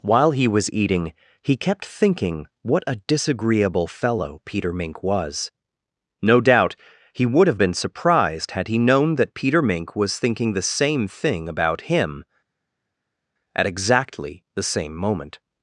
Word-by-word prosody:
While 120 +10 +4
he 130 -4 +2
was 105 -3 +1
eating 95 -6 -1 0.3
he 140 - +1
kept 195 - -2
thinking 95 - -1 0.2
what - - 0
a - - -3
disagreeable 110 - +1
fellow 85 -8 -4
Peter 95 -4 -4
Mink 85 -3 -8
was. 95 -7 -2 0.7
No 115 +4 +6
doubt - - +5 0.4
he 125 - 0
would 145 +11 +5
have 165 - +2
been 95 -3 +2
surprised 90 - +1
had 95 +3 -4
he 115 +1 0
known 135 +6 +4
that - - 0
Peter 155 +5 +2
Mink 85 - -2
was 100 -2 0
thinking 115 -2 -1
the 95 - -2
same 140 +2 +1
thing 80 -3 -3
about 80 - -2
him, 80 - 0 1.3
at - - +2
exactly 115 +8 -1
the - - -4
same 75 +1 -3
moment. 100 +1 -5
105 Hz, 150 wpm, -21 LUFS, 90-130 Hz, 1.3 s, No